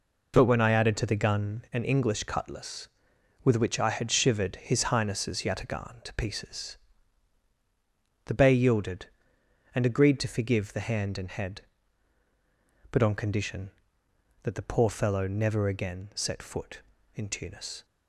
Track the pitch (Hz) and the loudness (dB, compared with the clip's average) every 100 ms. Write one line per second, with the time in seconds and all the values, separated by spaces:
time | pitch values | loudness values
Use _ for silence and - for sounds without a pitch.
0 | _ _ _ - 120 120 110 110 113 101 | _ _ _ 6 6 6 6 6 4 2
1 | 110 104 107 104 101 110 - 127 117 135 | -2 2 2 0 -2 -8 -6 -4 0 2
2 | 113 104 - - - 71 - - - _ | 2 0 -4 -6 -6 -12 -12 -14 -16 _
3 | _ _ _ _ 135 113 117 - 110 - | _ _ _ _ 2 2 0 0 -2 -2
4 | 117 - 139 107 92 - - 127 - 117 | -2 2 2 2 -2 -6 -2 -2 2 0
5 | 107 98 - 87 107 95 - - - 120 | 0 -4 -6 -4 -4 -4 -6 -10 -10 -18
6 | - - 110 - - - - - _ _ | -10 -6 -4 -6 -12 -12 -14 -16 _ _
7 | _ _ _ _ _ _ _ _ _ _ | _ _ _ _ _ _ _ _ _ _
8 | _ _ - 117 135 127 127 110 95 90 | _ _ -6 4 6 8 6 4 0 -10
9 | - _ _ _ _ _ _ 135 123 113 | -14 _ _ _ _ _ _ 0 0 6
10 | 147 135 - - 113 113 101 107 98 113 | 4 4 -2 -2 0 0 0 -6 -4 -2
11 | 101 98 92 - 95 95 _ _ _ _ | -2 -4 -8 -6 -6 -8 _ _ _ _
12 | _ _ _ _ _ _ _ _ - 113 | _ _ _ _ _ _ _ _ -4 2
13 | 110 101 104 104 - 90 98 _ _ _ | 2 2 -2 -2 -4 -8 -12 _ _ _
14 | _ _ _ _ - 101 - - 113 - | _ _ _ _ -8 -6 -4 2 2 2
15 | 107 98 95 101 110 107 101 98 95 90 | -2 0 -2 0 0 0 -2 -2 -6 -8
16 | 104 - - - - - - - _ _ | -12 -8 -6 -8 -8 -10 -10 -20 _ _
17 | _ - 104 - 87 - - - _ _ | _ -10 -8 -8 -10 -12 -14 -14 _ _